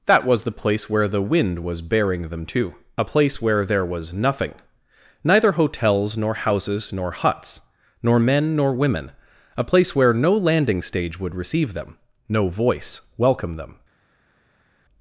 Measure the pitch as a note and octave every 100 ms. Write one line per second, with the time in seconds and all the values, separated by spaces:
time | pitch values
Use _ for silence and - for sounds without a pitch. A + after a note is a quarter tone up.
0 | - F#3+ B2+ A#2 A#2+ - G#2+ G#2+ - G#2+
1 | G#2 G2+ G2+ E3 G#2 E2+ E2+ E2+ E2 A2
2 | G2+ F2+ E2 E2 D#2+ B2+ F#2+ - _ -
3 | C3+ D3+ C#3+ - A2+ G#2+ G2 G2+ F2+ F2
4 | E2 F#2 B2+ C3+ D#2 - _ _ _ _
5 | _ _ D3 G3+ G#3+ E3 D3 - A2 G2+
6 | G#2 A2 G#2+ A2 - G2+ G2+ G#2 - F#2+
7 | F2+ - D#3 - - - _ _ _ _
8 | A#2 A#2+ A#2 C#3+ D#3 D3+ C#3 B2 C#3+ F2
9 | C#2 - _ _ _ - A#2+ F3+ E3+ C#3
10 | B2+ A2+ D3+ G#3+ E3+ D#3+ C3 F#2 - F#2+
11 | F2 E2+ F#2 F2+ F2 E3+ C#3 E2+ - -
12 | _ _ - A2 F#2+ F#2+ B2 D#2 - -
13 | _ - B2 B2+ E2+ D#2+ C#2 - _ _
14 | _ _ _ _ _ _ _ _ _ _